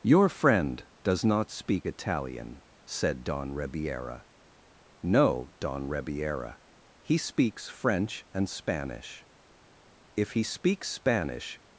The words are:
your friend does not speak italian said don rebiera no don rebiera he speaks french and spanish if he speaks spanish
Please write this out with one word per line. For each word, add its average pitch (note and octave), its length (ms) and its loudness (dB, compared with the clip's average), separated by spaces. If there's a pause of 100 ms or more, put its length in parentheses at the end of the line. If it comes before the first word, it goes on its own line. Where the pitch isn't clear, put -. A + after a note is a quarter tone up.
your F3 260 8
friend E2 540 4 (200)
does F#2 200 2
not G#2+ 280 4
speak - 360 -2
italian C2 760 -6 (220)
said C2+ 400 -2
don C#2 280 -4
rebiera C#2 720 -6 (760)
no F2 560 2
don C#2 300 -4
rebiera C#2+ 720 -4 (400)
he D#3+ 160 0
speaks - 520 -2
french G#2+ 680 -2
and F#2+ 140 0
spanish C#2 760 -6 (920)
if G#2 160 0
he A2+ 100 2
speaks - 460 -2
spanish D#2+ 720 -2 (180)